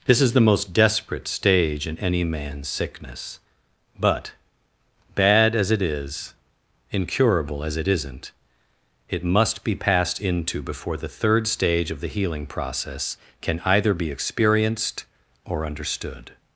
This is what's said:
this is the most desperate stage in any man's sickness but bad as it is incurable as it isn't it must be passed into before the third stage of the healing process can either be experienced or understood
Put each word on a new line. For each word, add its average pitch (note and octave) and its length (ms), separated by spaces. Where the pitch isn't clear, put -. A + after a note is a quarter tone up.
this A#2+ 140
is C#3 140
the B2+ 80
most G#2 320
desperate G#2+ 540
stage E2 600
in D#2 120
any F2+ 240
man's D2 440
sickness - 720
but F#2 320
bad G#2+ 420
as G2+ 140
it G#2 120
is D2 520
incurable E2+ 760
as D#2 140
it D#2+ 100
isn't C#2+ 440
it E2+ 140
must F#2+ 400
be G#2 120
passed F2+ 440
into F2 440
before D#2 340
the D#2 120
third A2 380
stage E2+ 440
of D2 100
the E2 60
healing D#2+ 400
process C#2 680
can E2 220
either G2+ 300
be E2 160
experienced G#2+ 960
or D#2+ 200
understood D2 640